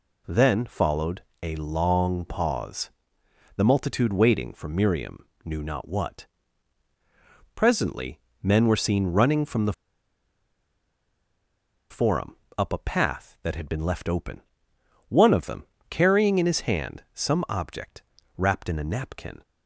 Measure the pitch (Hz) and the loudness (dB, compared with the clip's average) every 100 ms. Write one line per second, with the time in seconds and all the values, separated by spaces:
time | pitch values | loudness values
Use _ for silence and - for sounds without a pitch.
0 | _ _ - 90 131 104 123 - 80 76 | _ _ -4 4 4 4 -2 0 0 2
1 | 80 92 _ _ 85 78 76 78 87 90 | -2 -6 _ _ -6 -6 -4 -2 2 2
2 | 90 90 85 - 82 64 50 - - _ | 2 -2 -6 -4 -2 -2 -8 -10 -12 _
3 | _ _ _ _ _ - 104 139 139 - | _ _ _ _ _ 0 2 2 0 -2
4 | 120 95 113 92 60 - 78 82 104 80 | 0 4 4 4 -2 -10 -6 0 2 2
5 | 52 50 _ _ 82 78 76 73 - 98 | -4 -14 _ _ -8 -6 -6 -8 -6 -6
6 | 87 - - _ _ _ _ _ _ _ | -6 -10 -20 _ _ _ _ _ _ _
7 | _ _ _ _ _ - 226 233 92 - | _ _ _ _ _ 2 2 2 -4 -4
8 | 64 - _ _ 95 104 117 110 - 101 | -8 -10 _ _ 2 4 4 2 2 0
9 | 92 87 127 151 147 117 104 - _ _ | 2 4 4 2 0 0 -2 -4 _ _
10 | _ _ _ _ _ _ _ _ _ _ | _ _ _ _ _ _ _ _ _ _
11 | _ _ _ _ _ _ _ _ _ - | _ _ _ _ _ _ _ _ _ -2
12 | 117 82 50 - _ - - 92 - 185 | 0 0 -4 -16 _ -6 -4 -4 -4 -2
13 | 101 - - _ 82 80 73 78 82 85 | -2 -4 -16 _ -6 -6 -6 -4 -2 -4
14 | - 87 - - _ _ _ _ _ _ | -2 -4 -6 -14 _ _ _ _ _ _
15 | _ 135 226 110 - 52 - _ _ - | _ 4 6 4 -2 -12 -14 _ _ 0
16 | 180 196 208 190 175 165 - 87 65 50 | 2 4 2 2 0 -2 -2 -2 -4 -12
17 | _ - - 165 - 98 82 - - - | _ -10 -2 -2 -2 -4 -6 -10 -14 -20
18 | _ _ _ - 92 95 - 80 76 110 | _ _ _ -2 0 0 -4 -4 -4 -6
19 | 131 - 55 50 _ _ | -8 -12 -16 -16 _ _